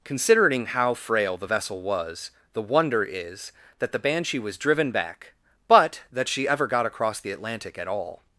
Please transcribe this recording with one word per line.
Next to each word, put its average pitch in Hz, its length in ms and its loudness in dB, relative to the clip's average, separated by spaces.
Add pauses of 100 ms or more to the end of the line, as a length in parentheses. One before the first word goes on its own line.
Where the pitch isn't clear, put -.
Considering 139 640 4
how 123 260 2
frail 104 440 0
the 95 100 -8
vessel 98 360 -2
was, 85 500 -4 (220)
the 113 80 -4
wonder 123 420 2
is, 90 480 -8 (280)
that - 120 -4
the 117 80 -2
Banshee 147 400 -2
was 104 180 -6
driven 151 340 2
back, 85 420 -6 (340)
but 190 340 6 (100)
that 127 160 -2
she 135 200 -2
ever 143 200 0
got 120 180 0
across 110 340 -2
the 98 120 -8
Atlantic 104 460 -8
at 90 100 -6
all. 92 360 -6 (140)